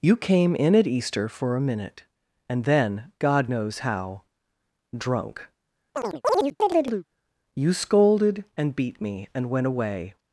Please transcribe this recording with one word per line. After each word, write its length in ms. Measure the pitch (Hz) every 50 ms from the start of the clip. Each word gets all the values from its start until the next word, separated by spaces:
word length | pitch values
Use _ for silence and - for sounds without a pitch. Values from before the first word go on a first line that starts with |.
| -
you 140 | 165 226
came 380 | 233 - - 190 180 175 175 170
in 180 | - 139 160 202
at 140 | 220 214
Easter 420 | 127 123 127 117 - - 107 104 110
for 260 | - - 135 123 123
a 60 | 127
minute 420 | 139 135 120 107 98 - _ - _ _ _ _ _ _ _ _ _ -
and 160 | 123 123 113
then 460 | 139 147 151 123 104 101 107 117 - _ _
God 320 | - 143 143 143 131 117
knows 300 | 127 117 107 107 107 -
how... 440 | - 127 107 92 92 95 95 98 _ _ _ _ _ _ _ _ _ _ _ _ _ _ -
drunk... 480 | 117 - - 127 110 - 107 - - - _ _ _ _ _ _ _ _ _ _ 285 240 208 320 277 - - 440 381 269 - - _ 427 392 349 330 285 262 226 196 175 _ _ _ _ _ _ _ _ _ _
you 160 | 139 139 165
scolded 720 | 180 - - - - 202 208 208 214 202 208 208 202 214 196 _ _
and 160 | - 147 147
beat 280 | 135 - 131 120 - _
me 260 | 107 104 101 95 101 _ _
and 160 | 131 123 120
went 160 | 127 131 127
away... 480 | 131 131 123 113 107 101 92 85 95 - _ _ _